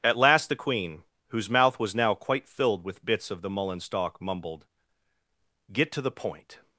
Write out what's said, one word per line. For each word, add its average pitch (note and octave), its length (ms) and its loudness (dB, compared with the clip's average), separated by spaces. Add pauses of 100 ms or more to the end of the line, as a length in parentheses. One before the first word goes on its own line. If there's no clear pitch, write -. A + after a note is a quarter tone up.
At A#2 140 4
last C#3+ 320 6
the C#3+ 80 -2
Queen, F#2 460 -4 (260)
whose A2 220 -6
mouth B2+ 280 4
was G2+ 160 -2
now A2+ 200 2
quite - 340 -4
filled G#2+ 360 0
with F#2 200 -10
bits - 260 -2
of F2 120 -8
the F#2+ 80 -6
mullen G2 300 -4
stalk, F2+ 400 -4
mumbled, F2 460 -8 (1040)
"Get B2+ 220 -2
to C#3+ 100 -6
the B2+ 100 -2
point." - 480 -10 (200)